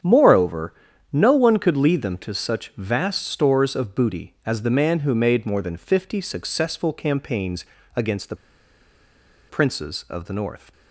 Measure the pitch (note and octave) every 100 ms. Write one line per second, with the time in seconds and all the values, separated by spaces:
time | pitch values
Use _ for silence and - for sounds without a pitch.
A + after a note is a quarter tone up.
0 | F3 B3+ B3 G#2+ F2+ E2 E2 _ _ _
1 | _ C#3 G#3+ C#4+ A#3+ A3 F3+ C#3 C#3+ E3+
2 | G#2 F2+ - G2 - A2+ - - F#2+ B2
3 | F#3+ - - - C#3+ C3+ C3+ C3 A2+ -
4 | A#2+ F2+ - _ - A2+ A#2 B2+ D#3 E3+
5 | C#3+ A2+ A#2+ A#2+ G#2+ G2+ F2+ E2+ - F#3+
6 | - G#3 - F2 - - D#3+ - E3 D3+
7 | D3+ C#3 - A2+ F#2 F2 - _ _ -
8 | A2 G2+ - - _ _ _ _ _ _
9 | _ _ _ _ _ - C#3 - D2+ -
10 | - F2 E2+ G2+ G2 - - _ _